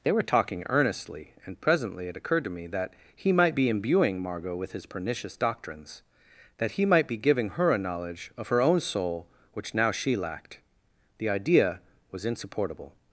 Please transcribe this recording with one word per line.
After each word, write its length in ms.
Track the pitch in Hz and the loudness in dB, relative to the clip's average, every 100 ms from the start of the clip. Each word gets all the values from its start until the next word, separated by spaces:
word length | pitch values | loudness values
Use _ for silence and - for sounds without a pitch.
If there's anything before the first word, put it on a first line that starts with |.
They 80 | 143 | 2
were 120 | 220 | 2
talking 400 | 220 120 - 90 | 4 2 2 -6
earnestly, 680 | - 135 131 - - 80 76 - | 0 2 2 -2 -10 -12 -14 -16
and 160 | - 90 | -14 -2
presently 460 | - 165 113 90 90 | 0 2 0 -6 -8
it 100 | 85 | -8
occurred 260 | - 165 | -2 -2
to 40 | 110 | -2
me 160 | 87 85 | -8 -6
that 260 | 95 92 - - | -6 -6 -10 -20
he 160 | _ 190 | _ 2
might 240 | 180 170 | 4 4
be 160 | 135 131 | 4 2
imbuing 520 | 107 107 185 123 92 | 2 2 4 4 0
Margot 340 | 92 87 90 | -4 -6 -6
with 160 | 90 92 | -6 -6
his 140 | 101 | -8
pernicious 500 | - 98 95 123 95 | -8 -6 -4 -6 -8
doctrines, 680 | - 117 113 - 78 78 - _ _ _ - - - | -4 -4 -4 -12 -14 -16 -20 _ _ _ -20 -20 -4
that 160 | 113 | -4
he 120 | - | 0
might 220 | 196 170 147 | 4 4 4
be 100 | 113 | 0
giving 320 | 131 127 107 | 2 4 0
her 200 | 151 175 | 0 2
a 80 | 110 | 2
knowledge 520 | 92 87 87 87 - - | 0 -4 -6 -8 -12 -12
of 100 | 113 | 0
her 120 | 120 | 4
own 180 | 135 180 | 4 4
soul 480 | - 104 90 85 - _ _ | 2 -2 -2 -4 -8 _ _
which 220 | - - | -10 -4
now 160 | 110 113 | 2 2
she 240 | - 139 | 2 0
lacked. 440 | 113 85 78 - - _ _ _ _ _ _ | 0 -2 -8 -14 -20 _ _ _ _ _ _
The 120 | 110 | -2
idea 520 | 101 101 165 98 85 _ _ _ | -2 4 6 6 -2 _ _ _
was 140 | 92 | -6
insupportable. 720 | 107 117 95 - 95 76 71 _ _ | -4 -4 -6 -4 -4 -6 -14 _ _